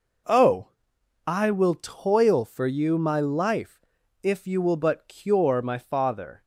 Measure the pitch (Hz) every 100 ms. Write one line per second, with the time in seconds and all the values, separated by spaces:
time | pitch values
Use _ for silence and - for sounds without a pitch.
0 | _ _ - 233 208 92 - _ _ _
1 | _ _ - 180 214 196 185 160 - -
2 | 196 214 233 156 113 - 131 139 156 165
3 | 160 151 147 147 196 208 - _ _ _
4 | _ _ 190 196 185 185 175 165 156 147
5 | _ - 196 202 156 123 123 123 _ 139
6 | 131 104 82 -